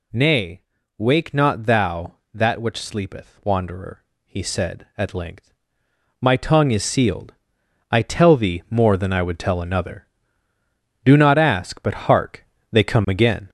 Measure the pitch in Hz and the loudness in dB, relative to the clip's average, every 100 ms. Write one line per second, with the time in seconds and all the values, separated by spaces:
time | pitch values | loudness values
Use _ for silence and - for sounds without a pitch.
0 | _ 110 147 143 87 87 _ _ _ _ | _ -2 0 0 -4 -14 _ _ _ _
1 | 110 156 - 139 147 104 110 110 92 85 | 0 0 0 0 0 0 0 0 0 -4
2 | 87 _ _ 104 110 98 113 - - 107 | -10 _ _ -2 -2 -2 -6 -8 -10 -8
3 | 95 - - _ 104 95 90 90 85 - | -8 -12 -20 _ -4 -2 -4 -12 -14 -18
4 | _ _ _ 98 - - 87 - - - | _ _ _ -8 -6 -4 -6 -8 -18 -8
5 | 98 92 87 90 _ _ _ _ _ _ | -6 -6 -10 -16 _ _ _ _ _ _
6 | _ _ 123 131 - 156 147 107 - - | _ _ 0 0 2 2 2 0 -2 0
7 | 120 - 104 _ _ _ _ _ _ 117 | 0 -2 -12 _ _ _ _ _ _ -2
8 | 110 - 170 139 101 87 _ 113 113 95 | -2 4 4 6 2 -4 _ 2 2 2
9 | 98 92 87 87 - 87 87 92 87 - | 0 -2 -2 -4 -4 -4 -2 -4 -4 -14
10 | _ _ _ _ _ _ _ _ _ _ | _ _ _ _ _ _ _ _ _ _
11 | 127 147 147 143 156 95 85 - 110 - | 4 6 6 4 2 0 -6 -6 -6 -6
12 | - 113 - - _ _ _ 110 101 117 | 2 2 0 -16 _ _ _ 0 2 0
13 | 98 95 117 92 98 | 0 2 0 0 -8